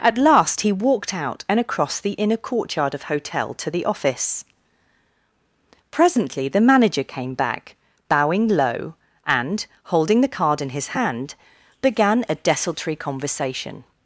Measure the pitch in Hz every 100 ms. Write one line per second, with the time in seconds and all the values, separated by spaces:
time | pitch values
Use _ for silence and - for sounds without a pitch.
0 | 233 226 294 269 160 - 208 190 240 240
1 | - 185 139 - - 214 233 - 147 -
2 | 202 - 208 220 - 233 - - 139 143
3 | - 151 - 151 113 123 - 170 - 208
4 | - - - - - _ _ _ _ _
5 | _ _ _ _ _ _ _ _ _ -
6 | 349 269 151 - 135 196 233 269 220 143
7 | 131 - 127 127 127 113 - _ _ _
8 | _ 147 147 185 226 180 131 117 - -
9 | _ _ 147 135 127 208 - _ - 170
10 | 156 226 262 - 160 147 139 139 - 269
11 | 214 120 139 - _ _ _ _ 269 220
12 | 202 233 233 156 170 151 - 156 - 151
13 | 151 135 143 - 135 131 - 104 120 _